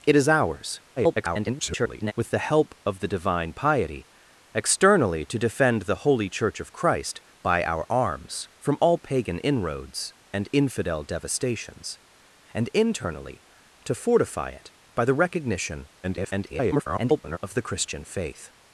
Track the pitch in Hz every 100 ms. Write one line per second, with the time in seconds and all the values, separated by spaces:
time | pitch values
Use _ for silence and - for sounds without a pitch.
0 | - 147 135 156 101 71 - - _ -
1 | 107 - 87 85 107 135 - - 120 -
2 | 104 - 117 110 - 156 151 - 101 95
3 | 95 95 95 87 82 - 143 147 80 71
4 | - _ _ _ _ 113 - - 190 202
5 | 107 82 76 113 113 - 131 117 92 92
6 | 147 127 98 - 110 - 85 - 170 95
7 | 69 - - _ 92 87 - 82 - 123
8 | 113 69 - - - _ - - 170 170
9 | - 131 101 87 139 135 85 71 69 -
10 | - - _ 98 98 143 139 - 90 80
11 | 76 85 80 - 127 113 - - - -
12 | _ _ _ _ - - 117 202 226 214
13 | 87 73 69 - _ - _ _ - 127
14 | - 233 131 - 65 65 - _ _ -
15 | 117 135 175 175 131 90 - 78 65 _
16 | 92 92 95 98 98 - 113 143 - 85
17 | 120 151 76 82 101 - - 87 - 76
18 | 78 - 80 - - _ _